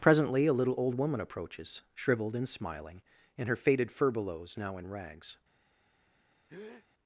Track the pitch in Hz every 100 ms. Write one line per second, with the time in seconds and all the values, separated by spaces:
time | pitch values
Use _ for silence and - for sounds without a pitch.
0 | 165 151 131 131 156 127 127 127 127 123
1 | 147 127 90 - 82 - 80 - _ -
2 | - 120 107 120 127 - 95 76 78 90
3 | _ _ _ - 120 117 - 131 120 -
4 | 139 113 98 82 87 - 101 92 90 101
5 | 85 78 - - _ _ _ _ _ _
6 | _ _ _ _ _ 165 214 233 _ _